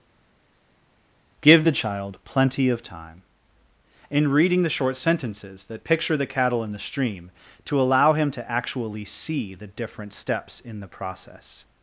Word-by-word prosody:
Give 155 +1 +9
the 165 - +5
child 100 -5 -3
plenty 135 -1 +2
of 120 -1 -2
time 80 +1 -15 0.9
in 145 0 +2
reading 180 +5 +4
the 165 - 0
short 130 -1 0
sentences 110 - -2
that 110 +2 -12
picture 165 -1 +2
the 140 - -1
cattle 125 -3 0
in 105 -2 -7
the 105 - -9
stream 105 -10 -4 0.4
to 145 - 0
allow 130 +4 +5
him 150 -2 +1
to 120 -2 -9
actually 115 -3 -4
see 105 -7 -2
the 105 +3 -14
different 105 0 -9
steps - - -4
in 110 -3 -12
the 100 - -12
process. 95 +1 -8
125 Hz, 150 wpm, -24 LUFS, 105-145 Hz, 0.9 s, Give